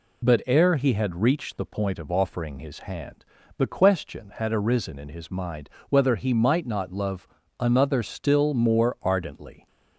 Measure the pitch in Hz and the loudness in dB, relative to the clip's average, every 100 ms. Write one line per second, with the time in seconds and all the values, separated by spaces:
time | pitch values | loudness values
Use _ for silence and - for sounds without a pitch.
0 | _ _ 120 120 - 135 180 151 135 107 | _ _ 2 2 4 4 4 4 2 2
1 | 101 85 113 147 - - 95 - 104 87 | 0 2 2 2 -4 -8 -6 -2 -2 -4
2 | 76 90 98 90 78 69 76 - - 90 | -2 0 0 -2 -6 -6 -10 -12 -10 -8
3 | 64 - _ _ _ - 135 - 190 196 | -10 -14 _ _ _ -4 -4 4 4 4
4 | - - 104 - 110 110 104 123 - 69 | -4 -14 -14 -6 -2 0 0 0 -2 -10
5 | 73 82 82 92 90 78 73 - - 139 | -10 -10 -8 -8 -6 -8 -12 -20 0 2
6 | 131 107 120 117 120 170 127 107 92 95 | 2 0 0 2 2 0 -2 -4 -4 -2
7 | 98 92 _ _ _ _ 120 123 139 135 | -4 -4 _ _ _ _ 2 2 2 0
8 | 110 - - 143 151 135 117 113 117 - | -2 -4 0 2 2 2 2 4 2 0
9 | 92 95 80 67 69 - _ _ _ | 0 0 -2 -12 -16 -16 _ _ _